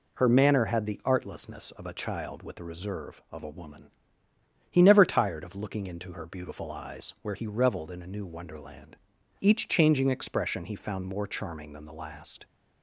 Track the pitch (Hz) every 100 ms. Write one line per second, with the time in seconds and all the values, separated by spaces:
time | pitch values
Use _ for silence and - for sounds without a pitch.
0 | _ - 127 127 143 139 104 117 107 101
1 | 131 131 101 82 - - - - 90 87
2 | - 87 76 71 82 - 85 82 101 87
3 | 73 - _ 82 78 80 78 73 - _
4 | _ _ _ _ _ _ _ 175 185 208
5 | 180 - 104 78 92 98 104 107 95 85
6 | 95 87 85 92 90 - 80 76 71 69
7 | - - 107 101 110 104 127 98 80 90
8 | 87 104 95 82 82 78 71 69 73 -
9 | _ _ _ _ 196 214 - - 156 135
10 | 135 131 - 113 87 98 85 104 - 98
11 | 92 98 101 - 95 80 76 73 78 78
12 | 78 73 - - - _ _ _